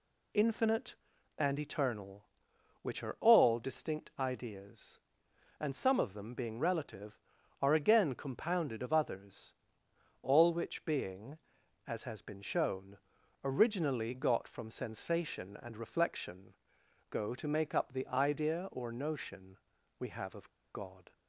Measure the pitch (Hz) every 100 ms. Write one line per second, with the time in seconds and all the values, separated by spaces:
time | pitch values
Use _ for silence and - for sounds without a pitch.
0 | _ _ _ 208 226 220 220 220 - -
1 | _ _ _ - 143 139 147 - 135 107
2 | 98 95 _ _ _ _ _ _ 127 -
3 | 113 - 220 214 123 117 131 - - 151
4 | - - 131 123 123 101 101 107 - -
5 | _ _ _ _ _ _ 143 - 262 254
6 | 120 101 107 123 117 113 160 180 135 98
7 | 104 - _ _ _ _ 135 156 147 226
8 | 165 123 143 120 160 180 147 113 120 156
9 | 147 95 98 - - _ _ _ _ _
10 | _ _ 123 143 170 170 165 - - 147
11 | 98 95 113 156 _ _ _ _ - 117
12 | 127 107 - 101 - 180 139 95 98 101
13 | _ _ _ _ 139 135 226 196 151 127
14 | 113 127 139 117 - - 113 - 117 110
15 | - 170 165 - 95 101 123 110 110 -
16 | 170 - - 92 101 _ _ _ _ _
17 | _ 120 107 127 147 151 156 160 - 131
18 | 139 131 143 147 151 165 185 127 120 120
19 | 147 151 - 95 95 95 _ _ _ _
20 | 123 117 95 104 - _ _ - 95 95
21 | 90 _